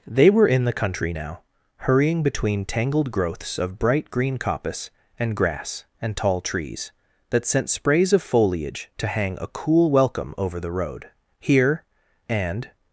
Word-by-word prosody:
They 135 - +8
were 210 +1 +6
in 130 -1 +3
the 120 - +1
country 90 -5 -3
now, 80 0 -8 0.4
hurrying 150 +5 +3
between 105 -8 -1
tangled 135 +6 -1
growths 90 -6 -3
of 90 +3 -4
bright 125 +7 +1
green 130 +1 -1
coppice - - -5 0.3
and 115 -2 -2
grass - - -2 0.2
and 110 -2 -4
tall 95 -3 0
trees - - -5 0.4
that 120 0 +1
sent 135 +1 +1
sprays 175 +7 +3
of 195 - +6
foliage 90 - 0
to - - -3
hang 95 -4 -2
a - - -7
cool 165 0 +3
welcome 135 -2 +2
over 95 -3 -4
the 85 -1 -6
road. 90 0 -6 0.3
Here 140 +3 +3 0.5
and 105 +1 -3
115 Hz, 160 wpm, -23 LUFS, 95-140 Hz, 0.5 s, They